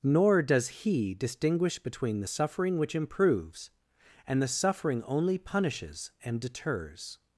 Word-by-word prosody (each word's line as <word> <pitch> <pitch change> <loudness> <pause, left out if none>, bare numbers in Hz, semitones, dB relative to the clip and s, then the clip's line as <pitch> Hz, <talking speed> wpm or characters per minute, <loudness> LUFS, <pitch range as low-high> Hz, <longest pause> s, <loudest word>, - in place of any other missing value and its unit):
Nor 175 +7 +6
does 130 -5 +3
he 125 - -1
distinguish 155 - 0
between 120 -3 -4
the 100 - -6
suffering 165 - -1
which 150 +1 -1
improves 150 - 0 0.6
and 135 0 +1
the 135 - +1
suffering 150 -3 0
only 165 +7 +1
punishes 155 - -3
and 115 -1 -4
deters. 120 - -6
140 Hz, 130 wpm, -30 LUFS, 115-175 Hz, 0.6 s, Nor